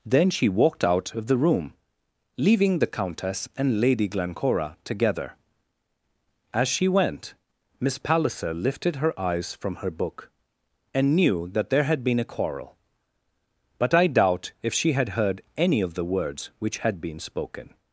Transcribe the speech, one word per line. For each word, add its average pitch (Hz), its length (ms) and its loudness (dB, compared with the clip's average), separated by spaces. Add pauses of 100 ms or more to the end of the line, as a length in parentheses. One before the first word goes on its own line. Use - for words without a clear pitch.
Then 147 260 4
she 123 180 2
walked 113 340 2
out 90 300 2
of 110 140 -6
the 131 100 2
room, 120 380 0 (600)
leaving 190 440 2
the 127 80 2
Countess 95 680 -6
and 127 240 0
Lady 113 260 2
Glencora 90 800 -2
together. 98 500 -2 (1160)
As 113 160 0
she - 200 0
went 160 460 0 (460)
Miss 131 180 -2
Palliser 135 560 -2
lifted 135 420 -2
her 151 220 -2
eyes 87 360 -2
from 92 220 -6
her 95 140 -4
book, 85 400 -8 (640)
and 139 200 2
knew 104 340 2
that 104 200 -2
there 139 160 2
had 143 180 -2
been 120 160 0
a 117 60 -2
quarrel, 71 520 -6 (1000)
but 123 180 2
I 175 140 6
doubt 98 420 2 (120)
if 117 100 -2
she 160 200 0
had 123 180 0
heard 98 320 0 (140)
any 160 240 2
of 85 140 -2
the 87 100 -2
words 87 540 -4
which 107 200 -4
had 98 220 -2
been 80 200 -8
spoken. - 540 -8 (180)